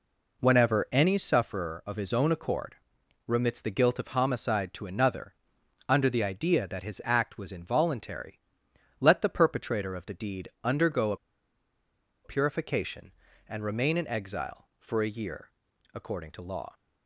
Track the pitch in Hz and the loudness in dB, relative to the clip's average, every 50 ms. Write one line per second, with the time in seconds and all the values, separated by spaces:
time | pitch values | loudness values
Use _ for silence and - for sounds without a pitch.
0 | _ _ _ _ _ _ _ _ 123 127 127 123 120 113 113 107 - _ - 131 | _ _ _ _ _ _ _ _ 4 6 6 6 6 6 4 2 2 _ 2 4
1 | 156 185 196 196 - - 151 123 113 - - 98 87 80 82 - _ 104 98 104 | 4 4 4 0 0 2 2 2 2 0 -4 -6 -4 -4 -6 -8 _ -8 -6 -4
2 | 101 92 120 117 139 160 165 151 - - 95 67 - - - _ _ _ _ _ | -2 0 2 2 2 2 0 0 -2 -2 -2 -2 -4 -8 -14 _ _ _ _ _
3 | _ _ _ _ _ - 117 120 123 120 - - - 113 101 127 127 123 123 - | _ _ _ _ _ -2 0 2 2 0 0 -2 -4 -4 2 2 2 2 2 0
4 | - - - 127 127 135 127 - - 123 110 101 98 92 - - 110 90 92 104 | -8 -2 0 0 2 2 0 0 0 0 0 0 -2 -4 -8 -10 -10 -6 0 2
5 | 131 131 - 71 - - _ _ _ _ _ _ _ _ _ _ _ - 131 143 | 2 2 2 -2 -12 -12 _ _ _ _ _ _ _ _ _ _ _ 0 2 2
6 | 135 131 120 117 104 98 98 101 156 175 180 131 101 87 98 92 87 104 104 - | 2 2 2 2 0 -2 -2 -2 0 2 2 2 0 -2 -6 -6 -6 -8 -10 -8
7 | - 117 120 120 113 _ - - 98 85 92 87 85 - 117 139 170 170 139 110 | -2 0 2 2 2 _ -6 -12 -10 -10 -10 -12 -6 0 2 2 2 2 -2 -4
8 | - - 92 64 65 80 _ _ _ _ _ _ _ _ _ _ _ _ _ _ | -6 -10 -10 -10 -10 -12 _ _ _ _ _ _ _ _ _ _ _ _ _ _
9 | 127 147 185 - - 196 - - 165 156 - - - - 120 107 92 95 92 90 | 6 6 6 6 2 -2 4 4 2 4 4 -4 -4 -2 -4 -2 -2 -4 -6 -8
10 | - - 95 - 113 104 98 95 90 - _ _ - 120 135 147 165 165 143 131 | -8 -10 -8 -6 -6 -4 -4 -6 -8 -12 _ _ -2 -2 2 2 2 2 2 0
11 | 113 107 101 - _ _ _ _ _ _ _ _ _ _ _ _ _ _ _ _ | 0 0 -2 -4 _ _ _ _ _ _ _ _ _ _ _ _ _ _ _ _
12 | _ _ _ _ _ - - 139 139 147 - - - - 143 113 87 - - - | _ _ _ _ _ -6 -2 0 0 0 -2 -4 -4 -2 -2 -2 -2 -4 -8 -12
13 | - 85 _ _ _ _ - - _ - 110 107 107 107 107 113 127 151 160 175 | -16 -20 _ _ _ _ -20 -20 _ -10 -8 -4 -4 -2 -2 0 0 0 0 -2
14 | 160 - 117 110 98 95 98 87 67 - - - _ _ _ _ _ - 120 110 | -2 -2 -4 -6 -4 -4 -6 -6 -6 -6 -10 -14 _ _ _ _ _ -4 -2 0
15 | 107 110 104 113 107 90 76 - - _ _ _ _ _ _ _ _ _ _ 113 | 0 -2 -4 -6 -6 -6 -6 -10 -14 _ _ _ _ _ _ _ _ _ _ -14
16 | - - 107 90 80 78 - - 90 87 95 82 - - - _ _ _ _ _ | -8 -6 -6 -6 -6 -10 -12 -12 -10 -8 -8 -8 -8 -12 -16 _ _ _ _ _
17 | _ | _